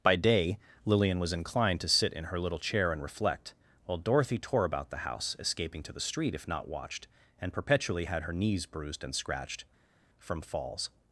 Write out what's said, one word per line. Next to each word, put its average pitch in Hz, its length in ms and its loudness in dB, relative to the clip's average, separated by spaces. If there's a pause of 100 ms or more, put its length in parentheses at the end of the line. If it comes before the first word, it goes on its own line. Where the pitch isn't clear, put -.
By 95 120 8
day, 95 420 4 (260)
Lillian 101 360 6
was 87 140 0
inclined 90 480 0
to 87 60 -4
sit - 260 4
in 82 120 -8
her 87 140 -4
little 87 180 -2
chair 92 340 0
and 78 120 -4
reflect, 78 500 -2 (320)
while 90 140 -2
Dorothy 123 400 2
tore 110 260 2
about 73 240 -2
the - 160 -6
house, - 320 -4
escaping - 460 -4
to - 100 -12
the 76 60 -12
street - 340 -2
if 73 140 -8
not 82 200 -4
watched, - 400 -8 (320)
and 90 140 -4
perpetually 95 520 2
had 80 180 -2
her 82 100 -6
knees 92 320 2
bruised 76 400 -8
and 67 100 -8
scratched, - 520 -6 (540)
from 82 220 -4
falls. - 500 -8 (200)